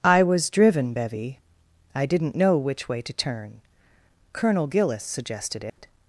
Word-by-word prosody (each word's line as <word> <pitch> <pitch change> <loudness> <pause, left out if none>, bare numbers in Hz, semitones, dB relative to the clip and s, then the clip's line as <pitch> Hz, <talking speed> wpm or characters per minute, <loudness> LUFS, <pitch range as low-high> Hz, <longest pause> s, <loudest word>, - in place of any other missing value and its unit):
"I 180 +1 +8
was 180 -3 +2
driven, 150 - +4
Bevy, 120 +2 -7 0.5
I 135 +1 -1
didn't 165 -1 -1
know 185 0 +4
which 135 -1 -4
way 120 -1 -5
to - - -10
turn. 115 -5 -6 0.7
Colonel 210 -8 +1
Gillis 160 - 0
suggested - - -6
it. - - -14
145 Hz, 150 wpm, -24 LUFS, 120-180 Hz, 0.7 s, I